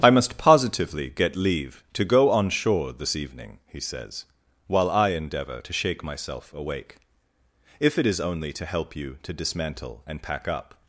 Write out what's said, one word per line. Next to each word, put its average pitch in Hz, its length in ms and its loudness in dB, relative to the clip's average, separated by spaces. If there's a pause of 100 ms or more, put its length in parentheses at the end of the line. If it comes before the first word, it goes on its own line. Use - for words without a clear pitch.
"I 120 60 10
must 123 300 4
positively 92 720 4
get 87 240 0
leave 87 480 -2 (100)
to 104 100 -2
go 123 280 6
on 104 180 2
shore 90 420 0
this 71 240 -6
evening," 64 520 -10
he 73 120 -14
says, 57 460 -10 (400)
while 92 240 2
I 101 200 2
endeavor 71 520 -6
to - 140 -12
shake - 320 -4
myself 71 480 -10
awake, 73 460 -10 (800)
"if 151 180 2
it 143 60 0
is 95 160 2
only 80 320 -4
to - 120 -8
help 80 300 -4
you 67 280 -8
to - 100 -10
dismantle 76 760 -6
and 78 140 -8
pack - 260 -6
up." 82 260 -6 (160)